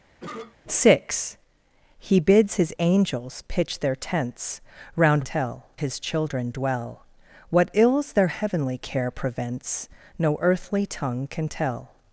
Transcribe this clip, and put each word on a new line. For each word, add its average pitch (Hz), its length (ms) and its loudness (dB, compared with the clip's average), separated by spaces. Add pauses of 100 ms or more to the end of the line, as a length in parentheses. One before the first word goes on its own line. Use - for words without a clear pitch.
(680)
Six - 680 2 (600)
He - 220 2
bids 202 380 4
his 165 240 0
angels 170 680 0
pitch - 320 -2
their 135 160 0
tents - 640 -4 (360)
Round 151 260 4
tell 127 540 -4
his 139 240 -6
children 139 520 -4
dwell 120 540 -4 (460)
What 175 240 4
ills 247 380 4
their 190 160 4
heavenly 147 500 -2
care 123 320 -2
prevents 120 800 -6 (260)
No 151 240 0
earthly 190 460 0
tongue 131 400 -4
can 156 200 -4
tell. 123 520 -6 (140)